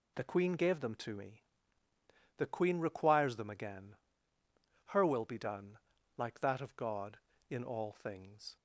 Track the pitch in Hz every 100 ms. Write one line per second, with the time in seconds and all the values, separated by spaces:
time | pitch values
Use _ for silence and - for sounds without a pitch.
0 | _ - - 180 180 170 175 170 139 110
1 | - 101 98 107 _ _ _ _ _ _
2 | _ _ _ - 135 - 180 175 160 -
3 | 160 151 143 113 107 107 107 98 101 107
4 | _ _ _ _ _ _ _ _ - 202
5 | 180 127 113 113 110 101 101 107 _ _
6 | _ - 120 - 139 131 135 - 113 104
7 | 101 - _ _ _ 127 123 113 107 -
8 | 110 95 95 104 - -